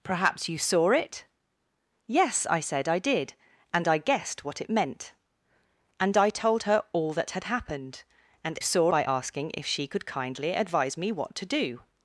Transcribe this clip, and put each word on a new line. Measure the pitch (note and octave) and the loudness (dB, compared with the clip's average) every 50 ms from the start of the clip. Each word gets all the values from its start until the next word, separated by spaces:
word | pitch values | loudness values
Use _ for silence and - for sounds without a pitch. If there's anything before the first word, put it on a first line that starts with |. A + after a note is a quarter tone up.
| _ | _
Perhaps | - F#3 E3+ F#3+ - - - - - | -4 -2 2 2 0 0 0 -6 -6
you | E3 | -4
saw | D3+ - - G3 E3+ E3 F#3 | -2 0 2 4 4 6 6
it?" | A#3+ D#4 - - - - - _ _ _ _ _ _ _ _ _ _ _ _ _ _ _ _ | 4 2 0 -2 -12 -16 -16 _ _ _ _ _ _ _ _ _ _ _ _ _ _ _ _
"Yes," | - A3 E4 F#4+ C4+ F#3+ - - | 0 4 4 4 4 2 -2 0
I | - E3 E3 | 0 0 0
said, | D3+ - D3+ C#3 C#3 E3 | 0 -2 -2 -2 0 2
"I | E3 F#3 | 0 0
did, | F3+ C#4 C4+ F3 C#3 - - _ _ _ _ _ _ _ - | 2 0 0 0 -2 -4 -10 _ _ _ _ _ _ _ -2
and | F3 E3 | 0 4
I | E3+ D#3+ | 4 2
guessed | D#3 D#3 - C#4 - - - - - - | 4 4 2 0 0 0 -8 -10 -8 -8
what | C#3+ C#3+ - | -8 -8 -6
it | - - | -4 0
meant." | A3 A3 F3 C3+ - _ - - _ _ _ _ _ _ _ _ _ _ _ _ _ _ _ _ _ _ | 0 0 0 0 -4 _ -14 -18 _ _ _ _ _ _ _ _ _ _ _ _ _ _ _ _ _ _
And | F#3+ G3 G3 | 0 4 4
I | G#3+ G3 G#3+ | 4 4 4
told | - - - A3+ A3 A3+ - | 2 2 2 2 2 2 2
her | G#3 G#3 G#3+ - _ | 2 2 2 2 _
all | - - D#3+ D#3 D3+ | -2 0 0 0 -2
that | E3+ - - | -4 -4 -4
had | - - - | -6 -8 -4
happened, | F#3 A#3 B3 - - D3+ C#3 C3+ C3 C3 - - _ _ _ _ _ _ _ - | -4 -4 -4 -4 -6 -8 -8 -10 -12 -16 -18 -20 _ _ _ _ _ _ _ -8
and | D#3+ D#3+ - | -8 -6 -4
saw | - - - F#3 D#3+ E3+ | -4 0 2 4 4 6
by | F3 D3+ | 4 4
asking | - - C3+ C3 B2 - - C#3+ C#3+ - - | 2 2 0 -2 -2 -6 -6 -6 -6 -6 -6
if | - D3 | -8 -6
she | - - - C#3 | -4 -4 -4 -4
could | C3+ - B2+ - | -4 -4 -6 -6
kindly | - - C#3 B2+ C3 C3 C#3 C3+ E3 | -4 -6 -6 -6 -6 -6 -4 -4 -2
advise | F#3 - A3 F3+ E3 D#3 C3 C#3 - | 0 -2 -2 0 0 0 0 0 -2
me | D#3+ E3+ G#3+ | -4 -4 -4
what | A3 D#3 - - - | -2 -4 -6 -6 -6
to | - G3 | -12 -6
do. | F#3 - D#4 A#3+ C3 A#2 B2 - _ _ _ | -2 -2 -2 -2 -2 -6 -10 -16 _ _ _